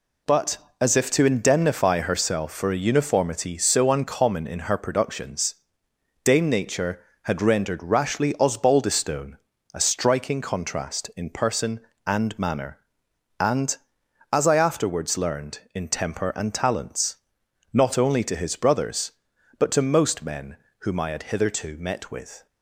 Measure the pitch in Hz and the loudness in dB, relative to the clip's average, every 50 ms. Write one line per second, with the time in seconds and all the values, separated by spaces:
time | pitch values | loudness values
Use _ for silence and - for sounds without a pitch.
0 | _ _ _ _ _ - 147 151 - - - - _ _ _ _ 127 127 - 131 | _ _ _ _ _ 2 2 2 2 -2 -8 -8 _ _ _ _ 0 2 2 2
1 | 127 - - - 139 135 135 120 - 135 139 160 170 151 127 - - 92 90 85 | 2 2 2 4 4 4 4 4 4 4 4 6 4 0 2 2 2 2 2 2
2 | 80 - 90 - - - 92 80 78 78 - - - 98 95 92 92 110 127 147 | 0 -2 -2 -2 -2 -2 -2 -4 -4 -6 -6 -4 -2 -2 -2 0 0 2 2 2
3 | 143 - - 98 90 85 82 - - 90 85 82 - - - 127 127 131 135 139 | 2 4 2 2 2 0 -4 -6 -6 -8 -6 -2 0 2 2 4 4 4 2 0
4 | 131 - - - 131 120 98 85 80 - 87 87 82 104 104 - - - 78 95 | -2 -6 -2 0 0 0 0 -2 -4 -6 -8 -8 -2 -2 -2 -2 -2 -2 0 0
5 | - - - - - 69 73 - - - - _ _ _ _ _ _ _ _ _ | -2 -2 -4 -10 -10 -10 -6 -4 -4 -6 -6 _ _ _ _ _ _ _ _ _
6 | _ _ _ _ _ 127 131 156 170 156 127 101 92 - - - 90 87 90 - | _ _ _ _ _ 4 4 6 4 2 0 0 0 -4 -4 -4 -4 -4 -4 -6
7 | _ _ _ _ _ - 101 82 104 110 110 104 98 95 90 82 82 85 104 127 | _ _ _ _ _ -4 -2 2 4 4 4 4 0 -2 -6 -8 -2 0 2 2
8 | 143 139 - - 147 147 135 - 131 139 120 - - 127 135 139 107 104 - - | 2 -2 -2 -2 -2 -2 2 2 2 2 2 2 4 4 4 6 4 2 -2 -2
9 | - - 76 69 69 69 71 _ _ _ _ _ _ _ - - - - - - | -2 -4 -6 -6 -8 -12 -16 _ _ _ _ _ _ _ -6 -2 -2 -2 -2 2
10 | - 123 127 131 - - 143 139 - - - 92 85 - - 82 67 67 - - | 2 2 2 2 0 -4 -6 -6 -4 -4 -4 -4 -4 -4 -6 -6 -6 -6 -8 -10
11 | - - - - 90 80 _ - 120 113 - - - 113 113 113 _ _ _ _ | -10 -10 -10 -8 -8 -8 _ 0 0 0 0 -2 -2 -4 -4 -6 _ _ _ _
12 | _ 98 101 107 110 110 - - 95 87 78 71 67 69 - _ _ _ _ _ | _ 0 0 2 0 -2 -2 -2 -2 -2 -2 -4 -6 -10 -12 _ _ _ _ _
13 | _ _ _ _ _ _ _ _ 92 107 123 135 135 135 - - _ _ _ _ | _ _ _ _ _ _ _ _ 2 2 2 2 0 -2 -4 -8 _ _ _ _
14 | _ _ _ _ _ _ - 143 147 165 151 156 165 165 156 - - 98 85 85 | _ _ _ _ _ _ 0 2 4 4 4 4 4 2 0 -2 -4 -2 -2 -4
15 | 80 - - 92 90 85 73 73 73 73 - - _ _ _ 98 90 - - - | -4 -4 -2 -2 -2 -2 -2 -4 -8 -12 -14 -16 _ _ _ -8 -4 -4 -2 -2
16 | 92 85 82 - 95 92 - - 101 107 - - - 127 117 82 64 - - - | -2 -4 -2 -4 -4 -4 -4 -4 -4 -4 -2 0 0 0 0 0 -6 -6 -6 -4
17 | - - - _ _ _ _ _ _ _ _ _ _ _ - 117 135 120 - 127 | -4 -4 -6 _ _ _ _ _ _ _ _ _ _ _ 4 4 4 4 4 2
18 | 123 139 143 127 107 - 92 80 87 80 - - - 131 147 110 71 57 - - | 2 4 4 0 0 0 -2 -4 -4 -6 -4 2 2 2 4 4 0 -4 -4 -6
19 | - - _ _ _ _ _ _ _ _ _ _ - - - 143 135 135 143 160 | -8 -8 _ _ _ _ _ _ _ _ _ _ 0 2 2 0 2 4 4 4
20 | 156 - - - - 78 73 71 69 69 71 _ _ _ _ _ - 107 92 90 | 4 2 -2 -6 -6 -8 -8 -8 -10 -12 -16 _ _ _ _ _ -4 -4 -2 -2
21 | 82 80 78 76 - - - 98 104 104 - - - 80 76 78 87 90 98 - | -2 -2 -4 -8 -6 -6 0 0 0 0 0 -4 -8 -8 -10 -8 -6 -6 -6 -6
22 | - - - 65 64 - - - _ _ _ _ | -8 -12 -12 -12 -12 -14 -20 -20 _ _ _ _